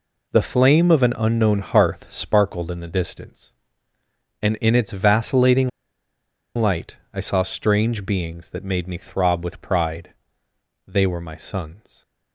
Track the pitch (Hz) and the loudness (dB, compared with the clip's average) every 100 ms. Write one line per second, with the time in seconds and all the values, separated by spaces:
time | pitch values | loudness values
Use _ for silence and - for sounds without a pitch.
0 | _ _ _ 110 - 123 131 156 175 156 | _ _ _ 0 0 2 4 4 4 4
1 | 123 - 110 113 110 104 101 113 87 87 | 2 0 0 2 2 0 2 2 2 -2
2 | - - - 107 101 90 85 87 85 92 | -14 -12 0 2 2 -2 -6 -6 -4 -4
3 | 90 - 92 _ - _ _ _ _ _ | -4 -8 -16 _ -20 _ _ _ _ _
4 | _ _ _ _ 104 110 113 120 113 98 | _ _ _ _ -2 0 2 2 0 0
5 | 101 107 - 131 127 127 131 _ _ _ | 2 2 2 2 4 4 0 _ _ _
6 | _ _ _ _ _ 120 110 87 - - | _ _ _ _ _ -2 0 0 -6 -20
7 | _ 98 - 95 90 - 110 104 110 110 | _ -8 -2 -2 -2 -2 0 2 0 -2
8 | 95 95 85 85 - 95 95 92 90 90 | -4 -4 -4 -10 -12 -10 -4 -4 -4 -8
9 | - - 90 87 87 - - 92 82 82 | -6 0 0 0 -4 -10 -2 0 0 -6
10 | - _ _ _ _ _ _ _ - 95 | -14 _ _ _ _ _ _ _ -4 0
11 | 95 87 82 85 - 98 80 98 _ - | 0 -2 -8 -12 -8 -8 -8 -14 _ -20
12 | _ _ _ | _ _ _